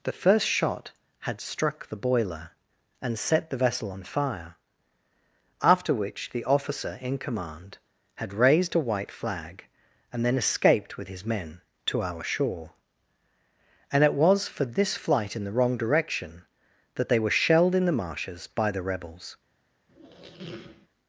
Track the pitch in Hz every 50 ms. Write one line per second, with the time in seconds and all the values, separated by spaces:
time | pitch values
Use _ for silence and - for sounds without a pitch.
0 | _ - - - - 185 208 220 - - - - 170 131 95 - - - _ _
1 | _ _ _ _ - 131 113 107 - - - - 156 151 - - - _ 113 101
2 | 110 127 127 120 110 92 82 76 82 82 _ _ _ _ _ _ _ _ _ _
3 | - 123 113 110 - - 160 160 165 - 143 120 127 120 - - - 101 95 98
4 | 92 - - 147 143 135 110 87 85 85 82 _ _ _ _ _ _ _ _ _
5 | _ _ _ _ _ _ _ _ _ _ _ _ - 156 185 180 - - 139 110
6 | 101 104 - - - - - 120 117 123 139 143 - - 139 - - 90 87 -
7 | 123 127 135 135 - 143 123 101 87 80 78 80 90 98 - - _ _ _ _
8 | _ _ _ - 117 98 98 104 120 131 151 170 185 175 - 170 139 117 107 98
9 | 101 - - - - 117 98 85 78 80 87 - - _ _ _ _ _ _ _
10 | _ _ - 120 117 123 123 131 110 - - - - 180 135 107 101 - - -
11 | 101 95 95 87 92 110 113 101 85 80 80 90 _ _ _ _ _ - - 120
12 | 98 90 87 82 - - - - 143 123 95 85 80 82 _ _ _ _ _ _
13 | _ _ _ _ _ _ _ _ _ _ _ _ _ _ _ _ _ _ - 143
14 | 151 147 147 139 151 180 202 202 - - - - 143 120 117 196 202 - - -
15 | - - 151 117 107 101 - 110 101 101 104 120 127 123 127 117 123 110 139 165
16 | 160 - - - - 80 82 85 _ _ _ _ _ _ _ _ _ _ _ -
17 | 123 - 123 113 110 104 - - - - 160 165 175 185 180 185 185 180 160 113
18 | 92 82 78 - - - 90 87 - - _ - 110 104 95 98 90 92 92 90
19 | 90 82 82 87 - - - _ _ _ _ _ _ _ _ _ _ _ _ -
20 | - - - - - - - - 185 - - 110 - - - _ _ _ _ _
21 | _